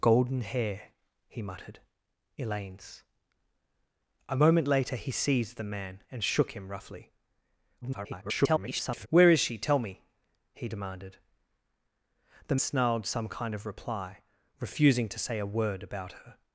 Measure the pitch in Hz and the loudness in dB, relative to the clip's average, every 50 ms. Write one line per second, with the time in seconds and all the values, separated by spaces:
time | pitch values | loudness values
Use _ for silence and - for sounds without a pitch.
0 | - 120 113 123 127 123 131 127 110 - - 127 113 107 95 92 - - _ _ | 6 6 6 6 4 2 0 -4 -4 -2 -2 -2 -2 -2 -4 -8 -12 -18 _ _
1 | _ _ _ _ _ _ - 120 104 95 92 - - - 107 - _ _ _ _ | _ _ _ _ _ _ -10 -8 -8 -8 -8 -10 -14 -16 -18 -18 _ _ _ _
2 | _ _ _ _ _ _ _ - 131 110 104 104 98 95 92 95 - - - - | _ _ _ _ _ _ _ -8 -6 -4 -4 -6 -6 -10 -12 -14 -16 -18 -20 -20
3 | _ _ _ _ _ _ _ _ _ _ _ _ _ _ _ _ _ _ _ _ | _ _ _ _ _ _ _ _ _ _ _ _ _ _ _ _ _ _ _ _
4 | _ _ _ _ _ - 131 131 147 160 165 170 135 143 143 135 131 - 131 117 | _ _ _ _ _ -4 2 6 6 6 6 6 4 4 2 2 2 0 -4 -6
5 | - 135 - - - - 139 127 117 - - - 107 104 104 101 98 92 95 98 | -4 -4 -4 -2 2 2 2 2 2 -2 -6 -8 -6 -6 -6 -6 -8 -8 -12 -14
6 | _ _ 135 120 - - - - 135 - - 110 95 95 98 95 - - 98 90 | _ _ -8 -4 -4 0 2 2 2 2 -2 -12 -10 -8 -10 -10 -10 -12 -16 -16
7 | - _ _ _ _ _ _ _ _ _ _ _ _ _ _ _ 123 127 127 - | -16 _ _ _ _ _ _ _ _ _ _ _ _ _ _ _ -8 -8 -6 -6
8 | 101 - 98 90 - 104 104 - 143 - 160 - 95 - - - - - 120 - | -6 -8 -10 -8 -6 -6 2 2 4 4 4 0 0 -4 -4 -4 -4 -4 -6 -6
9 | 101 - 156 170 180 175 170 143 - - 120 104 - - 147 135 117 101 92 - | -4 4 6 8 8 8 8 6 2 -2 -4 -4 0 2 2 2 2 -4 -8 -12
10 | _ _ _ _ _ _ _ _ _ _ _ - 120 110 107 101 101 95 92 90 | _ _ _ _ _ _ _ _ _ _ _ -8 -6 -6 -4 -6 -6 -8 -8 -10
11 | 98 95 - _ _ _ _ _ _ _ _ _ _ _ _ _ _ _ _ _ | -12 -14 -16 _ _ _ _ _ _ _ _ _ _ _ _ _ _ _ _ _
12 | _ _ _ _ _ _ _ - - - 139 131 - - - 131 127 120 117 113 | _ _ _ _ _ _ _ -20 -4 -2 -2 0 0 0 0 2 2 2 2 0
13 | 107 - - 120 110 104 - - 123 113 107 101 107 110 98 - - 131 117 101 | -2 -4 -4 -4 -4 -4 -6 -6 -4 -4 -4 -4 -6 -8 -10 -8 -6 -6 -4 -4
14 | 95 92 95 - _ _ _ _ _ _ _ _ 123 107 - - 151 143 123 123 | -6 -8 -10 -16 _ _ _ _ _ _ _ _ -8 -8 0 6 6 6 6 6
15 | 117 104 - - - - 120 107 101 101 101 113 110 107 98 92 98 87 - 98 | 0 -2 -4 -8 -6 -4 -4 -4 -4 -2 0 0 0 0 -2 -4 -8 -8 -8 -8
16 | 92 92 - - - 117 110 _ _ _ | -8 -10 -14 -16 -20 -20 -20 _ _ _